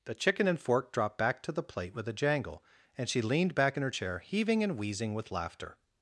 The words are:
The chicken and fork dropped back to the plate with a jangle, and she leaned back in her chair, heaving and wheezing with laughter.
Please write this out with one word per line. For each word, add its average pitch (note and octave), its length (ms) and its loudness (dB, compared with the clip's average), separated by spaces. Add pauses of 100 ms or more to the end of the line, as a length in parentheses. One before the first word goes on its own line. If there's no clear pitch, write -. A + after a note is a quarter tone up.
The A2+ 100 -8
chicken G3 320 2
and F3 120 2
fork B2+ 320 2
dropped G#2+ 280 0
back A#2+ 240 2
to - 80 -6
the D#3 120 -4
plate F2+ 300 -8
with A2+ 140 -6
a A#2 60 -4
jangle, G#2+ 500 -2 (340)
and B2+ 100 -2
she B2+ 140 0
leaned D3+ 320 2
back C#3 240 2
in C#3+ 80 -2
her C3 80 -2
chair, F#2 300 -4
heaving A3 440 0
and F3+ 140 -2
wheezing G#2 380 -2
with A2 160 -6
laughter. E2+ 460 -6 (240)